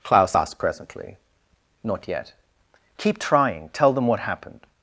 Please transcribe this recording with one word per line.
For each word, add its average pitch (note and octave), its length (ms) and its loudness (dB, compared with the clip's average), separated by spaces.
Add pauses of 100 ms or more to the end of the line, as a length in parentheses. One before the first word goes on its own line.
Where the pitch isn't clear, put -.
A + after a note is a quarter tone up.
Klaus G2 320 4
asked D#2+ 260 -2
presently. - 580 -8 (680)
"Not G2 240 -6
yet." D2+ 260 -8 (640)
"Keep G#3 220 -2
trying. A#2+ 540 0
Tell C#3 180 4
them B2+ 160 0
what A2 140 0
happened." - 440 -10 (180)